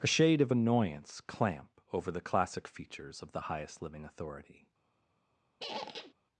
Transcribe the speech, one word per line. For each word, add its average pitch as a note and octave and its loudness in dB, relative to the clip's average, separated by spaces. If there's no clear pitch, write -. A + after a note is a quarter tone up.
A - 2
shade D#3+ 6
of C3 4
annoyance A2+ 2
clamp D#2 -4
over F2+ -4
the F2 -6
classic - -2
features - -14
of E2+ -14
the - -8
Highest D#2 -8
Living D2+ -10
Authority. - -14